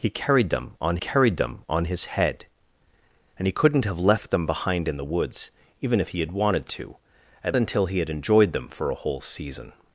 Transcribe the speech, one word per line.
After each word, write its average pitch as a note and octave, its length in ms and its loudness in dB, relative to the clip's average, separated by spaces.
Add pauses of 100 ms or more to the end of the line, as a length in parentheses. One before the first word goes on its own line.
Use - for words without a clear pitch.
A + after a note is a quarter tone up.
He A2 80 0
carried B2+ 400 2
them B1 220 -4 (100)
on E2+ 160 0
carried A#2 420 2
them A#1+ 220 -2 (100)
on E2 160 2
his E2+ 220 -2
head. - 400 -2 (920)
And F#2+ 100 -2
he F#2+ 60 2
couldn't C#3+ 320 2
have F#2+ 140 -2
left G2+ 320 2
them E2+ 160 2
behind E2+ 420 -2
in D2 80 -4
the C#2+ 80 -6
woods D#2 460 -4 (320)
even A#2+ 180 2
if - 100 -2
he F2 120 -4
had D#2+ 100 -2
wanted G2 380 0
to - 260 -10 (480)
at F#2 140 0
until A2 300 2
he F2+ 120 -2
had E2 120 0
enjoyed F#2 420 4
them C2 160 -6
for C#2+ 220 -4
a C2+ 40 -2
whole C2+ 280 -6
season. C2 500 -8 (240)